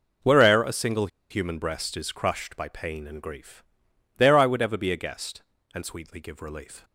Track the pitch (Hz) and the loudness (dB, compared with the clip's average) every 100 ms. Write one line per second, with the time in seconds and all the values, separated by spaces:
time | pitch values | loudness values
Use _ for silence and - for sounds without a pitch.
0 | _ _ 127 143 110 107 127 - 120 110 | _ _ 4 8 8 6 2 -4 -4 -2
1 | 101 _ _ 104 87 80 82 78 - - | -4 _ _ -6 -4 -4 -6 -6 -8 -8
2 | - - 95 - - - 76 - 85 78 | -10 -4 -4 -4 -12 -12 -12 -10 -10 -10
3 | 73 76 80 71 - - _ _ _ _ | -12 -12 -12 -14 -18 -20 _ _ _ _
4 | _ _ 127 147 131 123 110 101 92 87 | _ _ 6 6 4 2 -2 -2 -2 -4
5 | 76 - - - _ _ _ 87 - 85 | -6 -10 -14 -14 _ _ _ -12 -12 -14
6 | 80 87 82 73 78 76 - - _ | -14 -16 -16 -14 -12 -12 -14 -20 _